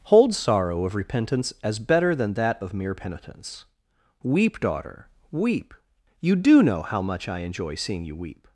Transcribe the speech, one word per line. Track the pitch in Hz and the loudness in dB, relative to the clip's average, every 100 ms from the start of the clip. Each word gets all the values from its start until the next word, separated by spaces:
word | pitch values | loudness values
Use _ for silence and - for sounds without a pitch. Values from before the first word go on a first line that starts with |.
Hold | - 214 254 | 6 6 6
sorrow | 202 - 104 90 87 | 0 0 2 0 -2
of | 92 | -2
repentance | 101 95 120 113 127 127 - | -4 -4 -4 0 -2 -2 -6
as | 107 107 | -6 -6
better | 110 165 175 | 0 2 2
than | 156 104 | 0 -2
that | 101 113 - | 0 -2 -2
of | 95 | -6
mere | 98 95 | -6 -6
penitence. | 95 98 85 - - - - - _ _ _ _ _ | -6 -8 -10 -14 -18 -16 -18 -20 _ _ _ _ _
Weep, | 127 156 220 - | -2 2 0 0
daughter, | 104 73 - - - _ _ | -4 -4 -8 -16 -20 _ _
weep! | 151 233 165 - - _ _ _ _ | -4 -2 -2 -6 -20 _ _ _ _
You | 165 | 0
do | 190 269 302 | 2 8 8
know | 165 87 | 8 2
how | - 104 | -4 -4
much | 95 90 - | -2 -4 -6
I | 90 | -6
enjoy | 87 90 82 | -6 -6 -6
seeing | 78 - 92 | -6 -6 -6
you | 82 | -6
weep. | 76 85 - _ | -8 -10 -12 _